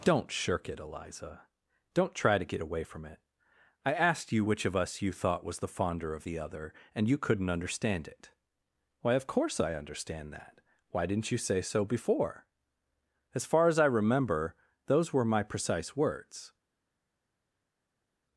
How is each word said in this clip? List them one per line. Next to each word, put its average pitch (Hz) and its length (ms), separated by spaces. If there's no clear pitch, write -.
"Don't 143 280
shirk - 360
it, - 120
Eliza. 76 680
Don't 180 220
try 104 240
to 76 60
get 82 160
away 80 220
from 78 220
it. 78 160
I 135 80
asked 165 400
you 104 140
which 104 200
of 92 120
us 90 260
you 95 100
thought 87 320
was - 140
the 95 100
fonder 85 460
of 78 140
the 82 120
other, 78 360
and 107 140
you 135 100
couldn't 95 320
understand 87 600
it." - 220
"Why, 120 140
of 135 140
course, 302 340
I 82 140
understand 76 580
that. - 260
Why 87 160
didn't 101 260
you 123 60
say 95 240
so 104 240
before?" 123 600
"As - 120
far 165 240
as 160 100
I 151 60
remember, 110 720
those 165 260
were 131 100
my 110 200
precise - 520
words." - 560